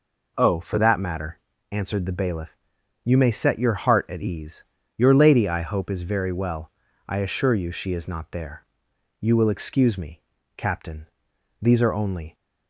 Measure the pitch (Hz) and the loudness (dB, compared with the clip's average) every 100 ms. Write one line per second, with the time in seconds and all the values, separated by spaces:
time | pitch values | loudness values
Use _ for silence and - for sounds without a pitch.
0 | _ _ _ - 120 82 - 90 110 104 | _ _ _ 0 2 2 -4 0 2 2
1 | 95 80 78 - _ _ _ 101 95 104 | -2 -6 -8 -12 _ _ _ -4 -2 -2
2 | 90 90 95 82 80 _ _ _ _ _ | -4 -4 -4 -4 -8 _ _ _ _ _
3 | 117 131 127 - 147 - 120 98 - 110 | 0 4 4 2 0 0 0 0 2 2
4 | - 87 90 82 78 - _ _ _ - | 0 -8 -6 -6 -8 -14 _ _ _ 2
5 | 127 135 151 131 98 85 82 101 92 92 | 4 8 8 6 2 -2 -2 -4 -4 -6
6 | 87 101 92 90 92 82 80 _ _ _ | -2 -2 -2 -2 -4 -6 -10 _ _ _
7 | - 101 98 - 135 110 87 87 95 87 | -6 -4 -4 0 0 0 -2 -6 -6 -6
8 | 82 82 76 87 78 76 _ _ _ _ | -6 -8 -8 -10 -10 -14 _ _ _ _
9 | _ _ 110 117 110 101 - - 123 95 | _ _ 0 2 2 0 -2 2 2 0
10 | 76 78 _ _ _ - 104 87 - 78 | -8 -14 _ _ _ -6 -4 -4 -8 -12
11 | 78 _ _ _ _ _ 113 120 117 87 | -14 _ _ _ _ _ 2 4 2 0
12 | 104 90 78 _ _ _ | -2 -4 -8 _ _ _